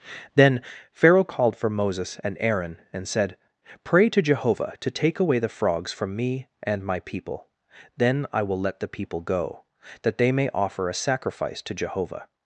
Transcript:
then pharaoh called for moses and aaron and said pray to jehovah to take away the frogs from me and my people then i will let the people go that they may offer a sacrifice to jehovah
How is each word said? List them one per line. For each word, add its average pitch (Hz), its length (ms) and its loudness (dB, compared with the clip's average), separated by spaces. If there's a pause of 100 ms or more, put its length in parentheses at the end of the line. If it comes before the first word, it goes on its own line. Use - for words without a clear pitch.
(340)
then 135 260 8 (320)
pharaoh 180 300 8
called 120 320 0
for 113 140 -2
moses 101 540 -2
and 98 160 -4
aaron 92 420 -2 (100)
and 98 160 -8
said 101 300 -2 (460)
pray 196 260 4
to 202 120 2
jehovah 131 580 0
to - 100 -4
take - 300 -2
away 160 180 2
the 113 120 0
frogs 85 420 -2
from 98 240 -6
me 127 320 -4 (160)
and 101 200 -2
my 92 180 -4
people - 460 -10 (500)
then 127 360 2
i 107 80 0
will 95 180 -2
let 95 200 -2
the 104 80 -6
people 87 340 -8
go 85 420 -4 (380)
that 110 160 0
they 123 140 4
may 135 180 0
offer 95 400 -2
a 90 60 -6
sacrifice - 680 -4
to - 140 -8
jehovah 87 520 -6 (180)